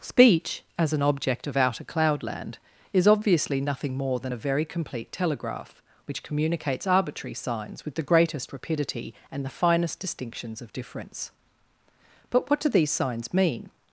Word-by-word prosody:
Speech, 225 -10 +6 0.2
as 160 -2 +2
an 145 -2 +1
object 140 -3 +1
of 145 - -5
outer 130 -4 +2
cloudland, 155 -2 -1 0.3
is 185 -2 +4
obviously 190 -10 +4
nothing 140 -1 -3
more 130 -2 -1
than 130 +1 -5
a 125 - -3
very 140 +5 0
complete 155 -8 -6
telegraph, 170 -5 -4 0.2
which - - -6
communicates 150 0 -2
arbitrary 185 -4 +1
signs 110 -4 -6
with 150 -1 -8
the 160 - -3
greatest 165 -6 +3
rapidity 135 -5 -4 0.2
and 140 0 -5
the 135 - -8
finest 170 -2 +2
distinctions 120 - -6
of 115 -4 -13
difference. - - -8 1.0
But 250 +2 +2
what 290 0 +3
do 300 - +2
these 150 - +3
signs 120 0 -2
mean? 180 -10 +1
150 Hz, 155 wpm, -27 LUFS, 130-170 Hz, 1.0 s, Speech